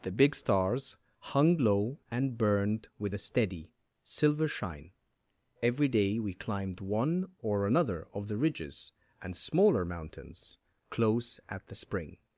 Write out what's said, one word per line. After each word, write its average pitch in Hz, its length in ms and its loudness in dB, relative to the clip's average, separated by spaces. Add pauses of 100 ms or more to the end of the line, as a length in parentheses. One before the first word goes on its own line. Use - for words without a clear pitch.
The - 80 -2
big 135 240 4
stars 101 600 0 (220)
hung 160 400 2
low 110 420 2 (120)
and 123 280 -2
burned 104 480 2 (120)
with 101 160 -2
a 101 60 -4
steady, 90 540 -2 (300)
silver 151 440 0
shine. 80 440 -6 (720)
Every 131 260 2
day 107 300 4
we 104 160 -2
climbed 98 460 -4
one 135 580 0
or 104 280 0
another 113 460 0
of 101 160 -4
the 104 80 -2
ridges 107 560 -4 (300)
and 92 140 -6
smaller 165 480 2
mountains 80 760 -10 (320)
close 113 580 0
at 98 200 -10
the 107 60 -12
spring. 87 440 -6 (200)